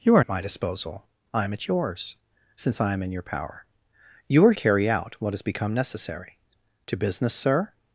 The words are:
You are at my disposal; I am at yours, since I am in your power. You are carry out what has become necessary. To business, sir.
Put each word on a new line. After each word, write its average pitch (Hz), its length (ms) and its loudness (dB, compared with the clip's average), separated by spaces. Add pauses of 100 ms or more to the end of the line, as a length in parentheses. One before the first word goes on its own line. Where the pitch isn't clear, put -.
You 233 120 6
are 160 80 8
at 127 100 4
my 92 140 -4
disposal; 95 640 -4 (260)
I 107 120 0
am 101 80 -6
at - 140 -8
yours, 165 500 -4 (380)
since - 240 0
I 101 140 0
am 98 80 -4
in 92 100 -6
your 92 120 -8
power. - 420 -10 (640)
You 147 160 6
are 233 80 6
carry 104 380 2
out 95 320 -4
what 104 120 -2
has 98 80 -4
become 107 300 -4
necessary. 95 680 -4 (480)
To - 80 -4
business, 104 400 2
sir. 143 360 2 (240)